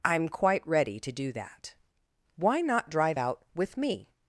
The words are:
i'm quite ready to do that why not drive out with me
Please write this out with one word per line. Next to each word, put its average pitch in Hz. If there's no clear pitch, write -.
i'm 165
quite 190
ready 143
to 131
do 135
that -
why 226
not 254
drive 156
out 123
with 185
me 254